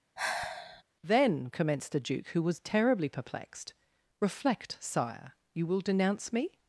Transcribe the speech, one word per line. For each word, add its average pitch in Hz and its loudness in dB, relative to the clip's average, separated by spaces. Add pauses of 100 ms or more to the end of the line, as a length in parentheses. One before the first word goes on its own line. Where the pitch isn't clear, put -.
(1040)
"Then" 170 4
commenced 151 0
the 143 2
duke, 131 -4
who 170 2
was 170 0
terribly 214 4
perplexed. - -10 (460)
"Reflect, - 0
sire." 123 -4 (180)
"You 165 0
will 185 0
denounce 190 0
me?" 269 -2 (180)